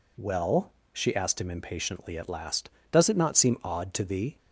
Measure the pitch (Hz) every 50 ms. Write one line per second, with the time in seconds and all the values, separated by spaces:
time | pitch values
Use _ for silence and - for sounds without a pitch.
0 | _ _ _ - 101 101 92 90 87 90 120 180 202 - _ _ _ _ _ -
1 | - 120 - 98 92 87 - - 98 90 87 85 - - 90 82 - - 95 -
2 | - - 85 80 - - 87 80 80 78 - - - - _ _ _ _ - 160
3 | - - 220 185 165 - - - - 127 120 - - 90 85 85 90 95 - -
4 | 104 90 98 92 104 143 - _ _ _